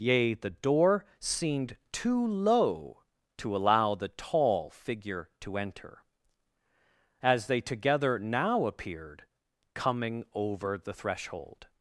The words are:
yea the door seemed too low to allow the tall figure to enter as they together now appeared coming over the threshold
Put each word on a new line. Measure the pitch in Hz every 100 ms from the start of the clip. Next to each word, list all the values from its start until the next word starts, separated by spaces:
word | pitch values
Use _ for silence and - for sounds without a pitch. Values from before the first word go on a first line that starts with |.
yea | 113 127 117
the | 110 101
door | 87 135 147 180 202 - _
seemed | - - 165 139 127 - _
too | - 240 247
low | 233 202 196 240 147 80 71 - _ _ _ -
to | 113
allow | 101 101 110 107
the | 101 95
tall | - - 165 135 95 76
figure | - - 113 104 90 80 _
to | - 98
enter | 101 - - - _ _ _ _ _ _ _ _ _ _ _ _
as | 127 123 107
they | 123
together | - 113 135 143 139 117
now | 110 120 185 233 120
appeared | - - 80 78 73 _ _ _ _ _
coming | - 135 123 117 113 -
over | 107 104 98 98 98
the | -
threshold | 98 104 92 - 87 71 - - _